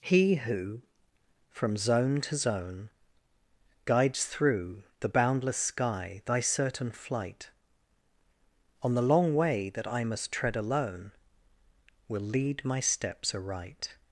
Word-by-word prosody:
He 190 +1 +6
who, 115 - -4 0.7
from 105 -3 -2
zone 120 +6 +3
to 150 - -3
zone, 100 -7 -2 1.0
Guides 130 +2 +4
through 100 -9 0 0.2
the - - -2
boundless 130 +1 +2
sky 100 -5 -2
thy 120 +1 +1
certain 125 -1 0
flight, 105 - -8 1.3
On 125 -1 +2
the 120 - +2
long 155 +5 +5
way 145 -11 +2
that 110 +2 -7
I 120 +1 -2
must 110 -2 -4
tread 120 -2 -1
alone, 105 -5 -3 0.9
Will 105 -2 -4
lead 130 +7 -2
my 130 0 -1
steps - - +1
aright. 95 -2 -8
120 Hz, 120 wpm, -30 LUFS, 105-135 Hz, 1.3 s, He